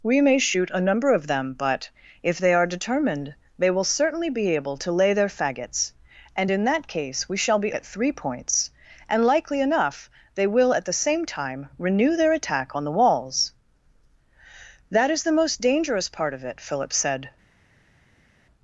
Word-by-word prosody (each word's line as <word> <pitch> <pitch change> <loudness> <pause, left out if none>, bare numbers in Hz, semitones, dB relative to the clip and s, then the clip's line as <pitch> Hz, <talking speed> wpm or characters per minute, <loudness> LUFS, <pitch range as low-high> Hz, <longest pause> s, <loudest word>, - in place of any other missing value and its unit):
"We 245 +5 +3
may 275 -1 +6
shoot 185 -8 +1
a 185 - 0
number 230 +9 +3
of 160 -7 0
them 135 -3 -2
but, 135 0 -2 0.4
if 175 0 0
they 180 -1 +4
are 175 0 +5
determined, 180 - -3 0.2
they 185 - +4
will 190 +1 +1
certainly 320 - +1
be 210 -9 0
able 140 -1 -4
to 175 - -4
lay 190 +3 +4
their 205 0 +2
faggots; 125 - -3 0.4
and 190 0 0
in 195 +2 +1
that 290 +4 0
case 135 -6 -4
we 190 - -5
shall 210 +2 +3
be 210 +1 -3
at - - -5
three 245 +8 -2
points, - - -1 0.4
and 225 +2 +3
likely 285 +1 +2
enough 285 +4 0 0.3
they 195 0 +1
will 250 +5 +4
at - - -2
the 180 - -2
same 310 - +1
time 140 - -7
renew 205 - +2
their 320 -1 +4
attack 135 - -3
on 145 - -3
the 150 +4 -5
walls." 210 - +3 1.4
"That 230 +6 +4
is 320 -2 0
the 320 -1 +2
most 320 -5 +1
dangerous 255 - +1
part 150 -4 -4
of 130 - -17
it," 125 - -10
Philip 140 -2 -6
said. 140 -2 0
195 Hz, 180 wpm, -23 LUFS, -, 1.4 s, may